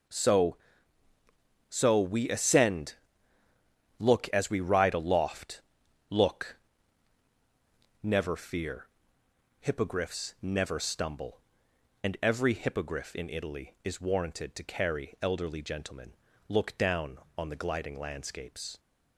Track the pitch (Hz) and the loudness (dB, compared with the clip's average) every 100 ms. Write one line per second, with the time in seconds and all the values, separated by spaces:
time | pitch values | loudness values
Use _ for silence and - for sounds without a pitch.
0 | _ - 120 101 87 - _ _ _ _ | _ 0 4 6 4 0 _ _ _ _
1 | _ _ _ _ _ _ _ - 127 110 | _ _ _ _ _ _ _ 2 4 4
2 | 92 113 120 101 - 151 117 87 73 - | 2 0 -2 0 4 6 6 2 -8 -16
3 | _ _ _ _ _ _ _ _ _ _ | _ _ _ _ _ _ _ _ _ _
4 | 110 117 - 101 - 101 87 98 95 87 | 4 4 4 -2 0 -2 4 6 6 4
5 | 82 87 76 - - - _ _ _ _ | 4 4 2 -4 -16 -18 _ _ _ _
6 | _ 101 98 - - - _ _ _ _ | _ 4 4 2 -14 -14 _ _ _ _
7 | _ _ _ _ _ _ _ _ _ _ | _ _ _ _ _ _ _ _ _ _
8 | 107 101 90 82 - 87 78 65 - _ | 0 0 2 -6 -4 -6 -4 -8 -14 _
9 | _ _ _ _ _ _ - 135 101 92 | _ _ _ _ _ _ -6 -2 -2 -2
10 | 82 - - - 92 98 92 78 - - | -4 -8 -12 -10 -2 0 0 -2 -4 -4
11 | 82 73 64 - _ _ _ _ _ _ | -6 -6 -12 -12 _ _ _ _ _ _
12 | 98 92 110 113 127 110 - - 76 78 | -4 0 0 2 2 2 -2 -2 -4 -6
13 | - - 85 80 80 71 69 _ 95 - | -6 -10 -6 -6 -6 -8 -12 _ -8 -6
14 | 92 95 85 - 73 - - - 90 76 | 0 0 0 -6 -10 -10 -10 -2 -2 -2
15 | 67 - 95 92 85 78 73 76 - 65 | -6 -4 -2 -2 -4 -6 -6 -8 -8 -14
16 | 62 - _ _ - 104 - - 95 87 | -16 -20 _ _ 0 0 0 0 0 0
17 | 73 - _ - 80 73 87 80 78 69 | -4 -10 _ -8 -6 -4 -4 -4 -6 -8
18 | 76 71 - 76 65 - - - _ _ | -8 -8 -10 -12 -14 -12 -14 -14 _ _
19 | _ | _